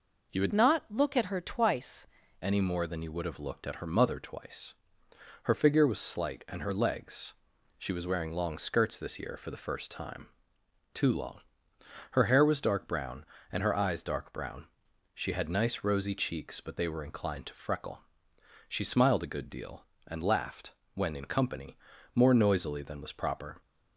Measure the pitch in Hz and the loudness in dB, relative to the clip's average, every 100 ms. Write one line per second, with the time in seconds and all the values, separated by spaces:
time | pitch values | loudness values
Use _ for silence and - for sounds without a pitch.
0 | _ _ _ 95 95 202 247 311 - 220 | _ _ _ 0 2 6 6 4 -2 0
1 | 285 269 190 190 - - 226 135 - - | 2 2 0 -4 -4 2 2 2 -4 -16
2 | - _ _ _ 95 101 95 90 85 80 | -16 _ _ _ 0 2 2 2 0 -2
3 | 80 80 82 - 69 - - - 85 90 | -4 -4 -4 -4 -6 -6 -8 -6 0 4
4 | 123 - - - - - - - _ _ | 4 2 -8 -12 -12 -14 -14 -16 _ _
5 | _ - - - - 113 151 151 147 101 | _ -20 -20 -6 0 4 6 6 4 4
6 | - - 78 65 - - 101 98 110 - | -2 0 -2 -4 -10 -6 -2 2 2 0
7 | - - - - _ _ _ _ - 87 | -8 -14 -14 -16 _ _ _ _ -4 -4
8 | 87 92 80 82 85 76 - 117 110 - | 0 -2 -2 -2 -2 -2 0 2 2 0
9 | - - - - - - - 73 - - | -4 -6 -8 -8 -10 -8 -6 -4 -6 -6
10 | 76 - - _ _ _ _ _ _ - | -10 -10 -16 _ _ _ _ _ _ 0
11 | 135 85 64 - _ _ _ _ - - | 2 2 -4 -10 _ _ _ _ -20 -18
12 | - - 104 131 151 147 113 101 - 82 | -2 2 4 6 6 4 2 0 -2 -4
13 | 65 65 - - - 92 104 98 98 - | -4 -10 -14 -20 -6 0 0 2 0 0
14 | - 73 - - 65 52 - _ _ _ | -2 -4 -4 -8 -8 -8 -16 _ _ _
15 | _ - - 92 80 92 117 - 101 101 | _ -6 -4 -2 0 0 0 0 0 2
16 | 98 98 - 82 - - - 76 85 80 | 0 -2 -2 -4 -4 -6 -6 -4 -4 -2
17 | 73 - 80 73 - - - 95 - - | -8 -6 -6 -6 -10 -12 -4 -4 -4 -12
18 | _ _ _ _ _ - _ - - 127 | _ _ _ _ _ -20 _ -4 0 4
19 | 131 101 73 76 60 64 50 - _ _ | 6 4 0 -6 -6 -10 -10 -12 _ _
20 | - 82 87 101 57 - - _ _ - | -10 -2 0 0 -2 -12 -18 _ _ -4
21 | 90 73 - - 127 131 69 - - - | -4 -4 -2 0 0 -4 -12 -16 -20 -20
22 | - 120 127 123 104 95 78 73 71 73 | -4 4 6 8 6 4 0 -4 -6 -10
23 | 69 - 78 71 76 78 _ _ _ | -10 -4 -4 -4 -8 -14 _ _ _